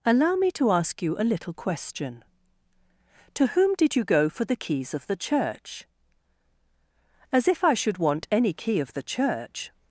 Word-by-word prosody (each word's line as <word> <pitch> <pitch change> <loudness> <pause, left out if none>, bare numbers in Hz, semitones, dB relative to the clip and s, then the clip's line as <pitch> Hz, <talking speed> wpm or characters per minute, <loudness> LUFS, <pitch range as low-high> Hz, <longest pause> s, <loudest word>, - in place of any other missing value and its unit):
Allow 275 +10 +4
me 375 0 +3
to 260 - +2
ask 175 -2 0
you 165 -2 -1
a 210 - -1
little 200 -6 -1
question: 140 - -6 1.1
to 275 - +4
whom 380 +7 +3
did 315 -5 +2
you 250 - +3
go 155 -6 +3
for 230 +8 -4
the 255 - 0
keys 140 - -5
of 145 -3 -6
the 200 - -1
church?" 290 +7 -3 1.5
"As 255 +2 +3
if 365 0 +2
I 320 -6 +6
should 215 -3 -1
want 155 -2 0
any 215 0 +3
key 220 +5 -2
of 140 -4 -5
the 140 - -6
church! 270 +2 -3
220 Hz, 175 wpm, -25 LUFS, -, 1.5 s, I